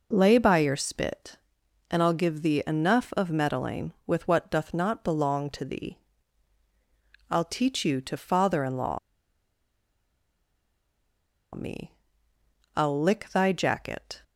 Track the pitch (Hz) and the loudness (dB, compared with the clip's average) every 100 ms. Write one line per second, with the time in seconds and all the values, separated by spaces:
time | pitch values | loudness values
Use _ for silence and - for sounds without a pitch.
0 | _ 202 190 240 226 170 147 139 - - | _ 4 6 8 6 4 4 0 -6 -4
1 | - - - - _ _ _ _ _ 170 | -4 -6 -16 -20 _ _ _ _ _ 2
2 | 170 165 175 151 160 147 - 156 165 240 | 2 2 -2 0 0 0 0 -2 2 2
3 | - - 180 156 147 131 127 113 160 - | 0 -4 -2 0 0 -2 -4 -8 -10 -12
4 | - 170 - 165 - 160 - 170 185 226 | -4 -4 2 0 0 -4 -2 -4 -4 -4
5 | - 156 143 143 143 - 135 - - - | -4 -2 0 -2 -4 -10 -10 -10 -10 -14
6 | _ _ _ _ _ _ _ _ _ _ | _ _ _ _ _ _ _ _ _ _
7 | _ _ _ 170 165 - 254 - 175 135 | _ _ _ -2 -2 -2 -2 0 -2 -2
8 | 131 143 - 185 196 170 131 131 123 67 | -4 -10 -2 2 2 0 -2 -2 -4 -6
9 | _ _ _ _ _ _ _ _ _ _ | _ _ _ _ _ _ _ _ _ _
10 | _ _ _ _ _ _ _ _ _ _ | _ _ _ _ _ _ _ _ _ _
11 | _ _ _ _ _ - - - - _ | _ _ _ _ _ -12 -10 -10 -14 _
12 | _ _ _ _ _ _ _ - 151 143 | _ _ _ _ _ _ _ -2 -2 2
13 | 160 214 - 185 190 175 143 113 - - | 0 0 -2 0 0 0 -2 -2 -8 -12
14 | _ - _ | _ -18 _